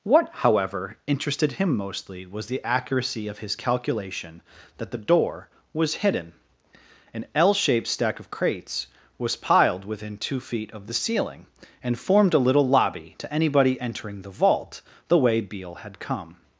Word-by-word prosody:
What, 300 +11 +5
however, 95 -2 +1
interested 145 +1 0
him 185 -7 +1
mostly 95 -2 -7
was 105 +4 -8
the 130 +2 -5
accuracy 125 -2 -1
of 105 0 -8
his 105 -1 -3
calculation 100 -9 -3 0.4
that - - -8
the - - -4
door 165 +11 +1 0.2
was 160 +4 0
hidden. 85 - 0 0.8
An 115 0 -6
"L" 175 +7 +6
shaped 160 -13 +2
stack - - 0
of - - -16
crates - - -2 0.3
was - - -2
piled 95 +2 +4
within 105 -1 -7
two 130 +4 -3
feet 110 -5 -6
of 105 -1 -13
the 115 - -7
ceiling, 220 - -1 0.4
and 120 -1 -2
formed 195 - +4
a 130 - +5
little 135 +2 +5
lobby 110 -11 +2
to - - -8
anybody 140 -5 +3
entering 110 -5 -7
the 100 - -12
vault 95 - +1 0.3
the 175 - +5
way 120 -7 +4
Beale 95 -4 -9
had - - -14
come. - - -6
120 Hz, 165 wpm, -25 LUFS, 100-145 Hz, 0.8 s, L